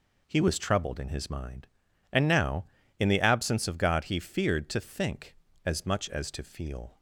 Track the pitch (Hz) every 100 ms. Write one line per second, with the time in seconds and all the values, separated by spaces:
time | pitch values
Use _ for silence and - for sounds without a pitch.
0 | _ _ _ 156 170 - - 101 71 64
1 | 67 71 - 69 62 64 - _ _ _
2 | _ 131 147 160 71 73 - _ _ _
3 | 101 98 107 120 - 110 - 85 90 80
4 | - 87 - - 185 80 73 117 - -
5 | 185 - - - _ _ - 82 92 101
6 | - 76 69 - 71 - 80 65 58 _